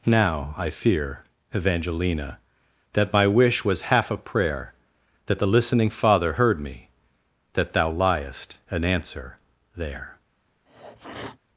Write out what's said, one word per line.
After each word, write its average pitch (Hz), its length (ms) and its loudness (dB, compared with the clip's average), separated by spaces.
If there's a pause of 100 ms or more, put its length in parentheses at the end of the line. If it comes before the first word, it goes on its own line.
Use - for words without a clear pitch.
Now 82 520 2
I 85 140 -4
fear, 73 540 -2 (300)
Evangelina, 85 840 -2 (540)
That 104 200 2
my 101 140 4
wish 117 360 4
was 98 280 -2
half 120 180 2
a 107 80 -4
prayer, 78 560 -4 (540)
That 98 100 -2
the 107 80 0
listening 110 460 2
Father 90 420 2
heard 98 300 0
me, 67 300 -12 (640)
That 90 180 -2
thou 82 180 2
liest, 82 680 -2 (120)
an 85 140 -2
answer, 76 540 -4 (360)
there. 71 440 -10 (1400)